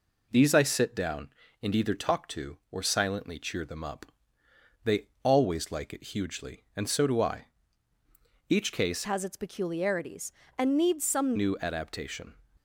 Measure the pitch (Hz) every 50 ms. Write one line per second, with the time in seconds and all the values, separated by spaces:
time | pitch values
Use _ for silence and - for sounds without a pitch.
0 | _ _ _ _ _ _ - 120 139 147 170 151 139 139 - - 123 - - -
1 | 90 82 76 73 73 - _ _ - - _ _ - 101 98 110 107 104 98 -
2 | - - 85 - - - - 82 69 69 - _ _ _ - - - - - 107
3 | 101 95 98 104 - - 85 73 - - - 90 80 69 80 80 78 73 76 -
4 | - - _ _ _ _ _ _ _ _ _ _ _ _ _ _ _ 113 107 101
5 | - _ _ _ _ 127 135 143 131 92 82 80 - - 82 76 71 _ - -
6 | - - - 104 92 85 - - - 64 - - _ _ _ 101 104 - - -
7 | 143 135 127 113 107 80 - - - _ _ _ _ _ _ _ _ _ _ _
8 | _ _ _ _ _ _ _ _ _ _ 170 208 - - - - 104 90 87 -
9 | - 202 196 190 185 190 - - 208 180 - - 190 170 165 165 175 202 196 175
10 | 160 160 - 202 - - _ _ - - _ - 262 262 277 294 339 349 349 302
11 | - - - 277 277 269 240 208 101 98 95 - - 85 82 80 78 - - -
12 | 73 69 - - 80 82 - - _ _ _ _